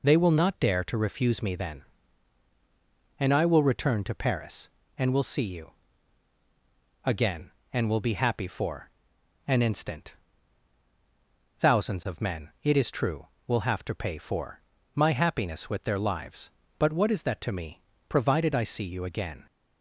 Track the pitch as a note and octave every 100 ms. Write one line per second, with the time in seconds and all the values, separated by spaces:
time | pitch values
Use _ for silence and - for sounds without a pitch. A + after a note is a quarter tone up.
0 | C3 D#3+ F3 D3+ G3 - A#2+ F2+ F2+ A2+
1 | G#2+ - B2 A#2 G#2+ F2+ F2 C#2+ - _
2 | _ _ _ _ _ _ _ _ _ _
3 | _ _ C3+ C#3+ E3+ E3 C#3+ A#2+ D3 A2
4 | G2 - C3 E2+ - - - _ _ -
5 | B2+ C3 C3 - G#2 F2 D#2+ _ _ _
6 | _ _ _ _ _ _ _ _ _ _
7 | - G#2+ A2 E2 - _ _ B2 A2+ A2
8 | A2 G2+ B2+ - F2+ - F#2+ C#2+ - _
9 | _ _ _ _ - B2+ A#2 G#2 - D#2
10 | - - _ _ _ _ _ _ _ _
11 | _ _ _ _ _ _ D3+ A#2 - F#2+
12 | G2 E2+ G#2 E2 D2 _ D3 C#3+ B2 -
13 | G#2+ D2 - _ - A#2+ A#2 G#2 - G#2+
14 | G2 D#2 - F#2 C#2 - _ _ _ -
15 | D#3 B2+ E3+ - F#2 D#2+ - G2+ - G2
16 | G#2 E2+ - - - _ _ _ D#3 D#3
17 | G#3+ G#3 C#3 A2 - F#2+ D#2+ - _ _
18 | _ C#3 A#2+ C#3+ D#3+ C3+ A2 - F#2+ F2+
19 | F2+ G#2+ F2 D2+ - _ _ _